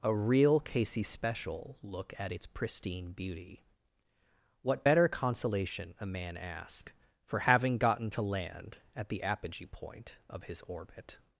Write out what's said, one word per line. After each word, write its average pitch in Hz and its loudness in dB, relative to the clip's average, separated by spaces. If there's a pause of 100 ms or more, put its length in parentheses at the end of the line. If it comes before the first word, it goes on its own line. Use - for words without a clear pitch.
"A 110 2
real 131 6
'Casey 110 0
Special' 113 -4
look 95 -8
at 98 -4
its - -6
pristine 90 -4
beauty! 90 -8 (1000)
What 131 2
better 160 8
consolation 101 0
a 104 -6
man 90 -4
ask, 87 -8 (320)
for - -2
having 127 4
gotten 113 2
to 110 -2
land 90 -4 (160)
at 110 -6
the 101 -4
apogee 95 -4
point - -14 (120)
of - -10
his - -6
orbit?" - -12 (220)